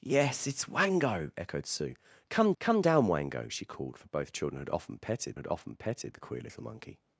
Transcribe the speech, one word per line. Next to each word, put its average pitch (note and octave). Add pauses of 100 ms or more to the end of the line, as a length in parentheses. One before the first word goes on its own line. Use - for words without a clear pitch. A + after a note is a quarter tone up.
"Yes, C3+
it's -
Wango!" D#3
echoed -
Sue. C2+ (360)
"Come G#3+
come A3
down, D#3+
Wango!" C#2
she -
called, C2+
for -
both C#2+
children C#2
had C2+
often -
petted -
had -
often -
petted -
the -
queer -
little -
monkey. A2 (200)